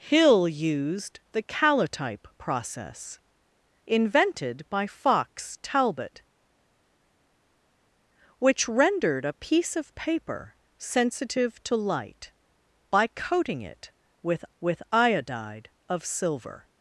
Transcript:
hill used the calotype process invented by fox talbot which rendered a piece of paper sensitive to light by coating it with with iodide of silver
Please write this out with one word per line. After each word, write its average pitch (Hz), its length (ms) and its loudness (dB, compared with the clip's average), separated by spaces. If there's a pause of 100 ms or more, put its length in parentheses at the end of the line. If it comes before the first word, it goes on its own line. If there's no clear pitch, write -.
hill 277 380 8
used 156 720 -4 (120)
the 220 120 -2
calotype 185 800 0 (140)
process - 800 -8 (680)
invented 226 800 0
by 202 200 -2
fox - 760 -2
talbot 202 640 -2 (2250)
which 262 280 2
rendered 240 560 2
a 147 140 -4
piece - 380 0
of - 180 -6
paper - 600 -6 (240)
sensitive 247 840 -2
to - 140 -2
light 160 560 -6 (580)
by 208 160 4
coating 233 540 -2
it - 320 -16 (300)
with 170 240 -2 (140)
with 170 320 -2
iodide 127 760 0 (200)
of 180 160 -4
silver - 640 -6 (140)